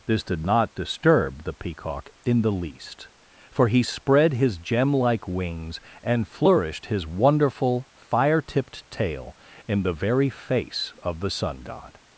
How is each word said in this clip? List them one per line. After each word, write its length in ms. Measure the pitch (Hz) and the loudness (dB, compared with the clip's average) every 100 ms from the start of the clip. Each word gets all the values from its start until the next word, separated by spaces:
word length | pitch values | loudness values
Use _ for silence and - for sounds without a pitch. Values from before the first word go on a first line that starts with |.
This 180 | - 110 | 0 -2
did 220 | - 85 | 0 -4
not 300 | 82 117 107 | 2 2 0
disturb 680 | - 90 - 156 147 71 67 | -4 -8 0 4 4 2 -4
the 100 | - | -10
peacock 560 | - 87 80 82 71 - _ | -8 -8 -8 -8 -10 -12 _
in 160 | - 120 | 0 2
the 100 | 110 | 2
least; 580 | 95 82 65 - - - _ _ - - | -2 -6 -10 -18 -18 -20 _ _ -20 -10
for 160 | - 120 | 0 2
he 160 | 123 | 4
spread 500 | 117 - - 139 165 | 0 -4 2 4 4
his 240 | 123 131 | 2 0
gem 380 | 87 85 113 135 | -2 -2 0 2
like 340 | 139 123 117 - | 2 2 0 -2
wings 540 | 90 90 82 80 80 - - | -4 -4 -6 -8 -12 -16 -10
and 240 | 107 120 107 | -2 -2 -2
flourished 600 | - - 170 80 76 - | 0 4 4 0 -6 -4
his 180 | 104 78 | -4 -4
wonderful, 800 | 87 131 151 143 - 131 123 131 | 2 4 6 2 2 0 0 -4
fire 460 | _ - 117 143 160 | _ -2 2 4 2
tipped 480 | - 139 131 - - | 2 -2 -2 -14 -16
tail 460 | - 95 69 60 - - - - | -4 -2 -2 -10 -16 -20 -18 -2
in 160 | 101 | 0
the 100 | 92 | 0
very 360 | 80 101 127 139 | 0 0 2 0
face 640 | - - 127 76 - - - | -2 -2 -2 -2 -8 -10 -6
of 180 | 87 82 | -6 -4
the 100 | 98 | -4
sun 300 | - 92 67 | -2 -4 -6
god! 380 | 65 120 - - _ | -12 -14 -16 -20 _